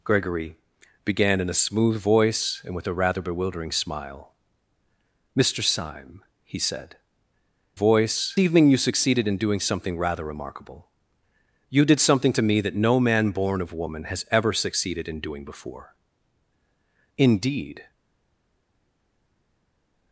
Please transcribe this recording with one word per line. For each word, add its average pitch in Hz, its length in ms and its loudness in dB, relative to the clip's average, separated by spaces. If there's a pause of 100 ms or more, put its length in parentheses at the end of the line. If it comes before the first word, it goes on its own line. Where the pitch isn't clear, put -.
Gregory 87 520 -2 (500)
began 101 360 2
in 90 80 -2
a 82 140 0
smooth 113 360 0
voice 110 640 2
and 90 100 -8
with 87 120 -6
a 95 60 -4
rather 92 280 0
bewildering 87 500 -6
smile. 71 640 -8 (1000)
"Mister 127 260 2
Syme," 76 640 -6 (200)
he - 140 -12
said, - 400 -6 (760)
"voice 110 640 2
evening 165 320 6
you 135 60 6
succeeded 123 500 0
in 101 120 0
doing 104 220 0
something 92 360 -4
rather 85 280 -4
remarkable. 76 640 -12 (800)
You 143 160 4
did 147 140 4
something 135 340 4
to 127 80 2
me 107 180 4
that 95 160 -4
no 113 240 2
man 110 300 2
born 95 320 -2
of 85 100 -8
woman 78 320 -8
has - 260 -8
ever 113 220 2
succeeded 85 560 -4
in 80 120 -8
doing 73 240 -10
before." 67 520 -16 (1200)
"Indeed!" 113 720 0 (2250)